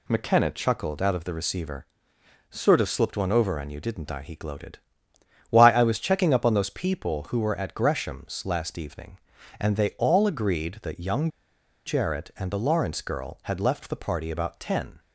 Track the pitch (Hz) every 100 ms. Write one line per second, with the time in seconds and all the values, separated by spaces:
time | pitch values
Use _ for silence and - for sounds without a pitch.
0 | _ 113 - 180 82 - - 123 80 76
1 | 98 90 85 82 - 92 76 69 - _
2 | _ _ _ _ _ - - 156 101 -
3 | 113 - 92 113 101 78 71 73 110 107
4 | 76 69 73 80 76 71 - - _ _
5 | _ _ _ _ _ 113 117 113 120 110
6 | - 190 170 127 120 107 98 - 185 190
7 | 87 76 73 120 107 101 95 - 123 151
8 | - 69 67 - 95 87 80 - 73 -
9 | - - _ _ - - 107 104 104 -
10 | 123 180 214 135 107 82 80 98 85 78
11 | 87 113 160 _ _ _ _ _ - 143
12 | 90 76 - - 95 101 123 165 98 73
13 | - 71 67 - - 95 107 147 - -
14 | - 85 80 78 - _ - 180 64 -
15 | _